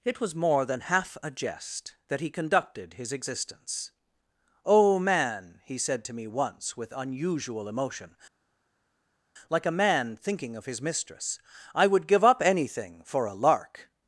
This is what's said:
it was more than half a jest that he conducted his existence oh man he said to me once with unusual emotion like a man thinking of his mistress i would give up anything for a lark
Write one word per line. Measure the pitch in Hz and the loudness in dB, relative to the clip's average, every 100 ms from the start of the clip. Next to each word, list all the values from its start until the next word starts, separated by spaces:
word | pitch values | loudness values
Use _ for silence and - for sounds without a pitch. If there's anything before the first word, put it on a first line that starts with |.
it | 247 247 | -4 -4
was | 214 | -6
more | 160 165 139 | 0 2 2
than | 131 127 | 2 -4
half | - 185 185 - | 0 -2 -2 -12
a | 151 | -12
jest | 131 120 78 - - - _ _ | -6 -6 -6 -12 -12 -14 _ _
that | 139 | -4
he | 160 | -4
conducted | 175 160 185 - - 90 | -6 2 2 2 -14 -14
his | - 117 | -12 -8
existence | 139 - 123 - - - - - _ _ _ _ _ _ _ | -8 -6 -8 -8 -10 -10 -10 -10 _ _ _ _ _ _ _
oh | - 214 202 190 | 6 8 8 4
man | 190 180 127 104 90 87 | 2 2 0 -4 -12 -20
he | - 127 | -10 -6
said | - 127 | -4 -4
to | - | -6
me | 117 | -10
once | 110 117 127 - - | -6 -2 -2 -4 -12
with | - 113 | -10 -10
unusual | 135 135 131 175 156 123 110 104 | -8 -8 -4 -2 -2 -4 -6 -6
emotion | 113 135 - 87 _ - _ _ _ _ _ _ _ _ _ _ - - | -4 -4 -6 -16 _ -20 _ _ _ _ _ _ _ _ _ _ -20 -4
like | 165 | -2
a | 170 | -2
man | 170 208 156 117 110 | 2 2 2 -2 -6
thinking | - 202 123 | -6 -6 -8
of | 113 131 | -10 -10
his | 117 | -8
mistress | 147 160 - - - - _ - - | -6 -6 -8 -12 -12 -12 _ -20 -8
i | - 196 | 2 4
would | 196 156 | 4 4
give | 196 | 6
up | 220 247 | 8 6
anything | 180 190 131 - 95 85 | 4 2 -2 -6 -10 -16
for | - 139 | -4 -4
a | 110 | -2
lark | 98 139 151 - - - _ | 2 2 2 -2 -20 -20 _